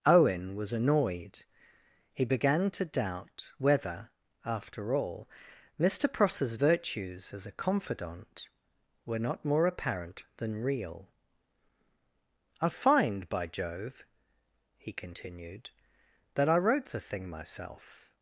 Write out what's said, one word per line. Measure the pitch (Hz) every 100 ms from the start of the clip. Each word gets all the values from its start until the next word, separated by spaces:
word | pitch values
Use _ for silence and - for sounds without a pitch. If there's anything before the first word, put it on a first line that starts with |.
Owen | 147 175 131 90 92
was | 98 104
annoyed. | 113 123 151 113 87 87 - - _ - _ _ _ _
He | -
began | 120 131 139 156 190
to | -
doubt | 175 143 101 90 - - - -
whether, | 135 143 92 87 107 _ _ _
after | 120 113 - - 104
all, | 139 98 87 - - - - _ -
Mister | 175 - 277
Prosser's | - 202 - 123
virtues | 113 143 170 - 110 92 92 -
as | 104 101
a |
confidant | - - 196 - 110 85 85 - - - _ _ _ _ _ -
were | 113
not | 117 -
more | 147 147 175
apparent | 180 135 95 85 - - -
than | 113 107
real. | 127 135 90 85 95 _ _ _ _ _ _ _ _ _ _ _ _ _ _ _
'I | 165
find, | - 254 294 143 98 92
by | 98 85
Jove,' | - 87 87 117 - - _ _ _ _ _ _ _
he | -
continued, | - 90 90 90 87 85 101 - _ _ _ _ _ _ -
'that | 143
I | 170
wrote | 190 285 -
the | 107
thing | - 101 92
myself.' | 80 - - 90 - - - _ _